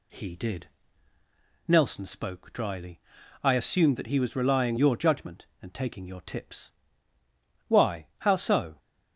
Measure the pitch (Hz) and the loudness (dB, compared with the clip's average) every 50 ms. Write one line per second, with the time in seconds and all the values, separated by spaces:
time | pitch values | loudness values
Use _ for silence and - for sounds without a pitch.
0 | _ _ - - 113 95 87 87 - 113 98 85 - - _ _ _ _ _ _ | _ _ -14 -10 -10 -10 -8 -6 -6 -6 -6 -6 -10 -16 _ _ _ _ _ _
1 | _ _ _ _ _ _ _ _ _ _ _ _ _ - 165 165 143 139 - - | _ _ _ _ _ _ _ _ _ _ _ _ _ 4 4 4 4 2 -2 -8
2 | 98 - - _ - 98 92 - - - - - 113 104 98 92 87 90 85 _ | -8 -10 -8 _ -6 -6 -6 -8 -14 -14 -8 -6 -4 -4 -4 -6 -8 -12 -14 _
3 | _ _ - - - - - - - 135 127 123 - - - 185 170 147 127 - | _ _ -20 -20 -20 -20 -18 -2 0 2 2 2 0 0 2 4 4 4 4 0
4 | - - 143 135 127 117 - 131 123 131 135 131 127 120 117 113 143 143 123 - | -4 -2 0 0 0 0 -2 0 0 2 2 2 0 0 2 2 4 2 2 4
5 | - 165 151 151 - 90 87 - - _ _ _ - 90 _ - 135 127 - 95 | 2 0 0 0 -6 -14 -16 -16 -20 _ _ _ -16 -14 _ -6 -6 -6 -6 -8
6 | 92 90 92 90 _ - - - - _ - - - - _ _ _ _ _ _ | -10 -10 -12 -12 _ -10 -10 -10 -10 _ -18 -18 -18 -20 _ _ _ _ _ _
7 | _ _ _ _ _ _ _ _ _ _ _ _ _ _ 220 214 147 101 87 80 | _ _ _ _ _ _ _ _ _ _ _ _ _ _ 4 4 4 4 0 -6
8 | - _ _ _ - 208 190 180 - - 214 139 90 80 78 _ _ _ _ _ | -12 _ _ _ 0 0 2 2 2 0 0 0 0 -4 -12 _ _ _ _ _
9 | _ _ _ | _ _ _